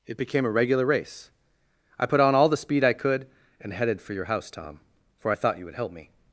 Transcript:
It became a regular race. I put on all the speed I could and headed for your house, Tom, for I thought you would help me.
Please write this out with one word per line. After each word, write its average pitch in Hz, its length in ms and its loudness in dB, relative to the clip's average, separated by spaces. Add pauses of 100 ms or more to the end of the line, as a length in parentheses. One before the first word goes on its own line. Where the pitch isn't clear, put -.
It - 120 -10
became 131 280 0
a 113 60 0
regular 123 340 2
race. 127 460 -4 (680)
I - 60 2
put 147 140 2
on 135 160 6
all 147 140 6
the 151 80 2
speed 143 260 0
I 123 100 4
could 131 340 -2 (320)
and 101 140 -12
headed 110 280 -2
for - 120 -10
your 95 120 -6
house, 104 240 -4
Tom, 76 300 -14 (380)
for 107 140 -2
I 104 60 2
thought 98 240 0
you 90 60 -12
would 82 100 -12
help 113 160 -6
me. 82 200 -18 (220)